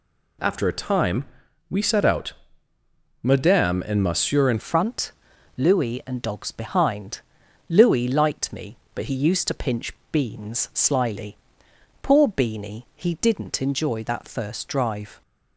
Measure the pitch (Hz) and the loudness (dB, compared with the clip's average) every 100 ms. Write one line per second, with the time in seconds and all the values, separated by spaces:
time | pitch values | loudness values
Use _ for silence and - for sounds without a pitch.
0 | _ _ _ _ 101 - 95 - - 196 | _ _ _ _ -4 0 -2 -2 -2 2
1 | 101 98 143 - _ _ _ 196 - 214 | 2 0 -4 -18 _ _ _ -4 0 2
2 | 147 78 - - _ - _ _ _ _ | 2 2 -4 -16 _ -20 _ _ _ _
3 | _ _ 120 135 156 190 90 90 - 104 | _ _ 2 4 4 4 2 0 0 0
4 | 92 85 - 143 135 110 - 165 214 - | 0 0 0 2 2 0 0 0 0 -4
5 | - _ _ _ _ - 143 196 120 123 | -10 _ _ _ _ 0 2 4 2 -4
6 | - 123 117 104 - - 110 190 147 104 | -6 -6 -4 -6 -10 -10 -4 0 0 -2
7 | 101 - _ _ _ _ _ 170 240 127 | -10 -14 _ _ _ _ _ 6 6 6
8 | 123 139 151 - - 95 95 - _ - | 2 2 2 0 -8 -8 -10 -14 _ -8
9 | 104 131 147 185 - - - 120 - - | -4 0 2 2 -2 -2 -2 -2 -4 -14
10 | _ 156 123 110 104 117 - - - 135 | _ -2 -2 -6 -8 -6 -6 -2 0 0
11 | 120 98 104 - _ _ _ _ _ _ | 0 -4 -10 -14 _ _ _ _ _ _
12 | - 285 277 - 120 110 101 107 - _ | 4 6 6 2 -2 -2 -8 -10 -14 _
13 | 175 165 233 208 92 - 131 135 151 113 | -4 0 0 0 -4 -2 -2 0 -2 -2
14 | 110 120 - - 104 - - 143 120 104 | -4 -6 -6 -6 -6 -8 -4 -2 0 -2
15 | 104 - _ _ _ | -8 -16 _ _ _